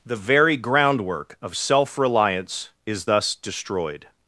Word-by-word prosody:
The 120 0 -5
very 140 +8 +4
groundwork 130 -4 0
of - - -8
self 140 0 +1
reliance 105 -8 0 0.2
is 105 -5 -6
thus 105 +2 +1
destroyed. - - -7
120 Hz, 125 wpm, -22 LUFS, 105-140 Hz, 0.2 s, very